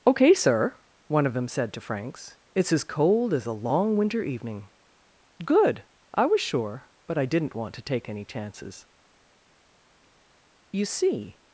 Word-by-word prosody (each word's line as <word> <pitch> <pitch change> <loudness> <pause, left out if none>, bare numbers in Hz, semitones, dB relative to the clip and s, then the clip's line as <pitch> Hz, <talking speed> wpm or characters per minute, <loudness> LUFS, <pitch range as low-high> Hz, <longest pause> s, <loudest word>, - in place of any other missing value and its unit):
"Okay, 265 +6 +8
sir," 380 - +2 0.3
one 150 -2 +3
of 130 - -5
them 125 -1 -2
said 120 -2 -3
to - - -9
Franks. 105 -3 -9
"It's 185 -3 +1
as 155 -3 +3
cold 195 +9 +2
as 130 - -3
a 115 - -4
long 155 - 0
winter 210 +2 +1
evening." 115 -7 -8 0.8
"Good. 410 +8 +4 0.3
I - - +4
was 430 -2 +3
sure, 115 - -3 0.2
but 165 -3 -3
I 135 - +1
didn't 155 0 -1
want 115 -1 -7
to - - -14
take 125 -5 -4
any 105 -1 -9
chances." 105 -2 -12 1.8
"You 205 +1 -2
see 375 - -2
150 Hz, 155 wpm, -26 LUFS, -, 1.8 s, Okay